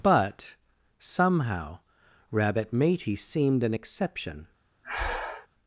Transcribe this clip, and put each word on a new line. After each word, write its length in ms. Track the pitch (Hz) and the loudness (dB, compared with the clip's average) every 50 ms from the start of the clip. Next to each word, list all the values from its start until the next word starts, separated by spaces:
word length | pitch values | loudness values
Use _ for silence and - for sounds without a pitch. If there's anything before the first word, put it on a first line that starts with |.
But, 540 | - 196 185 127 95 101 - - - - - _ _ _ _ _ _ _ _ _ | 6 6 6 6 4 0 -4 -12 -16 -16 -18 _ _ _ _ _ _ _ _ _
somehow, 800 | - - - - 180 185 185 165 131 117 98 87 78 73 87 - _ _ _ _ _ _ _ _ _ _ | -10 -6 2 2 4 4 4 2 0 0 -4 -4 -6 -10 -14 -16 _ _ _ _ _ _ _ _ _ _
rabbit 420 | - 107 107 104 98 110 107 - | 0 2 2 2 2 0 -2 0
Matey 420 | - 120 143 170 185 165 - 107 101 | 0 2 2 2 2 0 -2 -4 -4
seemed 480 | 98 - - - 160 143 139 135 127 | -4 -4 -4 0 2 2 4 4 2
an 100 | 117 110 110 | 2 0 -2
exception. 760 | 110 113 - - - - 170 _ - - - - 76 78 _ _ _ _ _ _ _ _ - - - - - - - - - - - - _ _ _ _ | -2 -6 -10 -6 -4 -6 -6 _ -10 -12 -10 -12 -14 -18 _ _ _ _ _ _ _ _ -10 -6 -6 -4 -4 -4 -6 -8 -10 -12 -14 -20 _ _ _ _